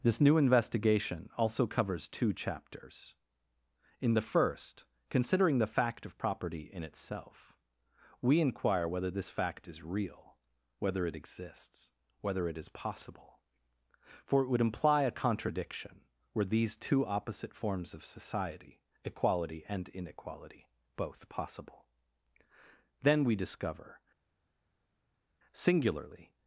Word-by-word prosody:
This 115 +1 +5
new 145 +1 +9
investigation 110 - +4
also 115 +2 +3
covers 95 -9 -1
two 110 -1 +1
chapters: - - -8 0.9
in 115 -2 +3
the 110 0 +2
first, - - +1 0.3
considering 145 +3 +4
the 110 -1 +1
fact 120 -1 0
of - - -19
property 80 -3 -3
in 90 -4 -8
itself, - - -8 0.6
we 130 +4 +6
inquire 100 - +2
whether 90 +2 -2
this 100 0 -3
fact - - -3
is 80 - -11
real, 100 -2 -5 0.5
whether 95 -2 +1
it 85 - -4
exists, 65 - -11 0.3
whether 95 -3 -1
it 80 -1 -5
is 80 - -10
possible; - - -8 1.0
for 135 -1 +5
it 130 - -6
would 120 -2 +4
imply 150 +7 +4
a 130 -4 +1
contradiction, - - -2 0.4
were 105 -2 +2
these 110 +1 +1
two 135 +4 +2
opposite 105 0 -4
forms 95 -6 -4
of 80 - -9
society, - - -6 0.2
equality 80 -2 -1
and 95 -3 -5
inequality, 90 -4 -12 0.3
both - - -5 0.2
possible. - - -8 1.2
Then 145 +2 +6
we 110 -7 +2
discover, - - -6 1.5
singularly - - +1
105 Hz, 120 wpm, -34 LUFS, 90-125 Hz, 1.5 s, new